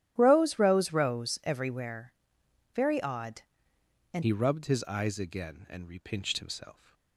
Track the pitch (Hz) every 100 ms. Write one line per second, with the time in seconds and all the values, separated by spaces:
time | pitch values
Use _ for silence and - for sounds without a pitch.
0 | _ - 240 311 320 - 202 190 180 160
1 | 139 120 117 - - 131 131 123 120 113
2 | 117 _ _ _ _ _ _ - 285 302
3 | 139 123 113 - _ _ _ _ _ _
4 | _ - 113 101 123 156 147 127 - 101
5 | 107 101 90 95 82 80 98 90 87 87
6 | - 104 98 - - - - - _ _
7 | _